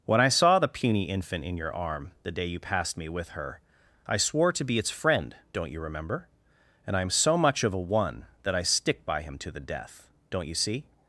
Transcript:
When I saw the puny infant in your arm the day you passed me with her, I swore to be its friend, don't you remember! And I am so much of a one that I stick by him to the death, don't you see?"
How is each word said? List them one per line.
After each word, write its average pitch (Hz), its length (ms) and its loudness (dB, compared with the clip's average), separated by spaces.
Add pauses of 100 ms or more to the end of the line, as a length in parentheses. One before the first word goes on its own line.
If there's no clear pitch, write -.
When 110 140 4
I 131 100 6
saw 175 300 6
the 156 80 4
puny 107 360 2
infant 87 420 -4
in 87 120 -4
your 80 160 -4
arm 80 380 -4 (120)
the 90 80 -4
day 87 140 -4
you 87 120 -4
passed 90 380 -2
me 80 120 -8
with 85 220 -6
her, 71 300 -8 (460)
I 110 120 0
swore 165 360 2
to - 100 -4
be 123 140 0
its 104 120 0
friend, 107 460 0 (160)
don't 82 200 -6
you 80 80 -8
remember! 80 480 -6 (580)
And 101 100 -2
I 92 60 2
am 92 80 0
so 156 260 4
much 151 280 2
of 101 100 2
a 95 60 -2
one 90 460 -2 (180)
that 92 120 0
I 87 60 0
stick - 420 0
by 76 180 -2
him 73 180 -10
to 90 120 -10
the 73 80 -12
death, 69 500 -12 (200)
don't 90 180 -2
you 82 60 -8
see?" 113 320 -4 (240)